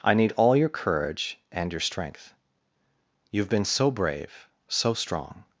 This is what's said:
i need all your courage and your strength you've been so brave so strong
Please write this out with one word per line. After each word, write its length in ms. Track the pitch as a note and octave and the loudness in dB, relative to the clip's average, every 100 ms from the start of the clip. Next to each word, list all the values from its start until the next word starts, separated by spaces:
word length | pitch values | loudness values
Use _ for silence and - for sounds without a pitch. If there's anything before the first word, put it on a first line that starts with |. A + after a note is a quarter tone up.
i 100 | G#2 | 4
need 180 | G#2+ A2 | 4 4
all 200 | - A#2 | 4 4
your 140 | C3+ D3+ | 6 2
courage 680 | - G2+ D#2 D2 D2 - - _ | -2 -2 0 -2 -6 -8 -10 _
and 200 | F2 F2 | -6 -4
your 80 | E2+ | -4
strength 540 | - - D#2+ - - _ _ _ _ _ _ _ _ _ _ | -6 -6 -8 -12 -20 _ _ _ _ _ _ _ _ _ _
you've 200 | G#2 G2 | -4 0
been 160 | A2 | 0
so 260 | G2 - C#3 | 0 2 0
brave 560 | A2+ E2+ D2 - - - _ _ | 2 -2 -2 -10 -16 -20 _ _
so 260 | - A#2 | -2 -2
strong 500 | A#2 - E2+ - - - _ | -2 -4 -6 -6 -16 -20 _